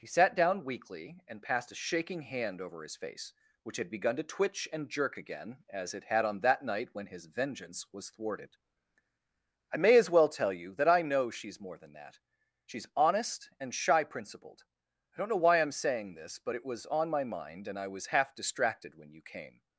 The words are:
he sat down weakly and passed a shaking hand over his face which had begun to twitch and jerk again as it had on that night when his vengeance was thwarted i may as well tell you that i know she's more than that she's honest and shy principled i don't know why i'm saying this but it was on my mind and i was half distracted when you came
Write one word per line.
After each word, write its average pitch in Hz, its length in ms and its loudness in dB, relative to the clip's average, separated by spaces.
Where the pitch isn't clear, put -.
he 120 60 -20
sat 185 280 4
down 170 300 2
weakly 90 600 -8
and 107 160 -12
passed 123 280 -2
a 101 40 -16
shaking 165 480 -4
hand 113 360 -4
over 85 220 -10
his 76 140 -12
face - 380 -12
which - 160 -10
had 95 140 -6
begun 113 240 -2
to 151 80 -6
twitch - 500 -2
and 151 160 -6
jerk 139 260 -4
again 78 440 -12
as 95 240 -8
it 101 120 -10
had 110 200 2
on 104 140 -2
that 127 240 2
night 113 300 -4
when 101 120 -8
his 87 220 -14
vengeance 95 680 -6
was 98 160 -12
thwarted 110 480 -8
i - 60 -4
may 196 180 8
as 214 140 8
well 165 180 10
tell 123 240 0
you 90 220 -6
that 143 140 2
i 170 160 6
know 139 260 2
she's 104 320 -10
more 90 160 -12
than 76 160 -20
that 73 240 -18
she's 110 300 -10
honest 180 540 2
and 131 160 -8
shy 160 280 4
principled - 600 -12
i - 60 -12
don't 202 100 -4
know 226 60 2
why 170 260 6
i'm 147 100 2
saying 110 440 -2
this 80 240 -14
but 123 160 -4
it 120 100 -6
was 120 220 -6
on 160 240 0
my 147 140 0
mind 90 440 -6
and 98 100 -6
i 98 100 -4
was 95 180 -8
half 139 280 2
distracted 110 600 -2
when 76 160 -20
you 78 100 -20
came 71 420 -16